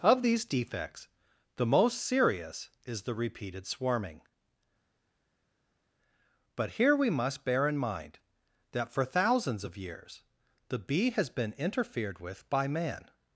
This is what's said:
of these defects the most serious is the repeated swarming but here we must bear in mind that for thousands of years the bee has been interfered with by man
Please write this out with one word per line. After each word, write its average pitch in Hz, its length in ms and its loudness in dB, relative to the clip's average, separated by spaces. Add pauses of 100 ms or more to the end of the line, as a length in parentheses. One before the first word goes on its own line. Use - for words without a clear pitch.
of 247 220 6
these 233 240 2
defects 113 640 -4 (480)
the 123 100 0
most 185 340 4
serious 107 720 -2 (160)
is 117 160 -6
the 120 120 -4
repeated 104 540 -6
swarming 107 540 -4 (2250)
but 110 160 -2
here 277 240 4
we 269 160 2
must 135 340 -2
bear 131 220 2
in 147 100 0
mind 92 400 -4 (540)
that 120 200 -4
for 131 140 2
thousands 180 580 0
of 95 140 -10
years - 460 -10 (460)
the 123 100 -2
bee 190 320 0
has 175 180 0
been 110 240 -4
interfered 131 680 -4
with 90 300 -12
by 139 180 2
man 151 440 -4 (240)